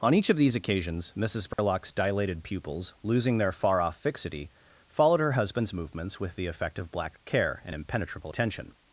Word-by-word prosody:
On 155 - +7
each 200 0 +6
of - - +3
these 140 -4 +6
occasions 85 -6 -1
Missus 110 +2 0
Verloc's 100 -3 0
dilated 100 -3 0
pupils, 90 -1 -6
losing 120 +2 +3
their 100 -4 +3
far 95 0 +3
off 85 -2 0
fixity, 75 -1 -3 0.4
followed 160 +3 +6
her 150 -2 +3
husband's 110 -3 0
movements 85 +2 -7
with 95 -3 -6
the 90 - -4
effect 85 -1 -5
of - - -8
black - - -7
care - - +1
and - - -8
impenetrable 80 - -5
attention. 110 +6 -3
100 Hz, 180 wpm, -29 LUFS, 85-115 Hz, 0.4 s, On